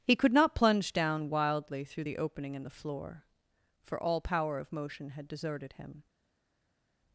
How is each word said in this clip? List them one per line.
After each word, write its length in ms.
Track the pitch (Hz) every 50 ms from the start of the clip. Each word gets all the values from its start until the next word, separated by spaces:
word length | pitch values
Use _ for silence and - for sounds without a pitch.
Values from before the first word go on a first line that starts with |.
| _
He 120 | - 247
could 180 | - - 262 233
not 220 | 285 320 311 -
plunge 380 | - 233 220 208 208 190 - -
down 360 | 175 160 156 156 156 151 143
wildly 560 | 151 151 151 147 151 151 147 - 147 135 143
through 200 | - - - 151
the 140 | 151 -
opening 380 | - 151 156 _ 147 143 139 139
in 80 | 139 139
the 60 | 127
floor; 560 | - - - 151 143 135 - - - 156 _ _ _ _ _ _ _ _ _ _ _ _ _
for 180 | - 160 -
all 200 | - 165 170 160
power 380 | - - 185 165 156 156 147 135
of 140 | 143 _ 170
motion 380 | 151 147 147 - - 147 143
had 160 | 131 156 143
deserted 460 | 147 156 147 165 156 147 143 139 135 -
him. 300 | - - - 143 147 - _ _ _ _ _ _ _ _ _ _ _ _ _ _ _ _ _ _ _ _ _